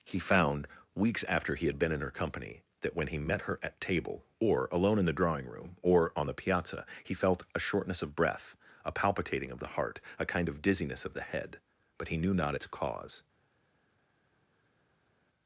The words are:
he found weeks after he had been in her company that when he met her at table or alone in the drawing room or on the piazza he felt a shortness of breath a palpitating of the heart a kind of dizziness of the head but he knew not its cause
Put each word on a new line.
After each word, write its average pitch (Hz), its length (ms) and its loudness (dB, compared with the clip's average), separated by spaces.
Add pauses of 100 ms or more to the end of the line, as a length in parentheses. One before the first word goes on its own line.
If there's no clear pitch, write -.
he - 160 -4
found 73 480 4 (280)
weeks - 300 2
after 78 300 0
he 78 120 0
had 71 120 0
been 80 120 2
in 76 100 -2
her 67 100 -4
company 71 500 -6 (200)
that - 140 -4
when 78 120 0
he 80 100 -4
met 76 260 -2
her - 180 -4
at - 180 -10
table - 440 -2 (160)
or 78 320 4
alone 95 260 4
in 95 80 4
the 80 80 2
drawing 78 320 0
room 73 360 -14
or 90 340 6
on 76 120 0
the 73 80 -4
piazza - 520 -2 (180)
he - 100 -6
felt 92 300 2 (100)
a 95 60 -2
shortness - 420 0
of 76 140 -6
breath - 400 0 (300)
a 76 60 -2
palpitating 71 600 0
of 64 80 -10
the 65 80 -6
heart 64 320 -4 (180)
a - 80 -2
kind 87 220 0
of 76 140 -6
dizziness 85 440 2
of - 80 -8
the - 80 -8
head - 380 -6 (380)
but - 100 -6
he 85 100 -2
knew 87 160 2
not 73 220 2
its - 140 -4
cause - 560 -6 (2250)